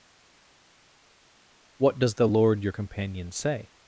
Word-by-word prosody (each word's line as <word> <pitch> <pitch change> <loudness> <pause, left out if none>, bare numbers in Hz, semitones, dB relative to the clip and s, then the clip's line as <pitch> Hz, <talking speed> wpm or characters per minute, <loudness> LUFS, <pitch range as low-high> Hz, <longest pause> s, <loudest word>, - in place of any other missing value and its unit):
"What 135 0 +3
does 125 -5 +2
the 115 0 +4
lord 110 -1 +3
your 100 - -2
companion 95 -3 -8
say?" 115 +2 -4
110 Hz, 110 wpm, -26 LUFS, 100-120 Hz, -, the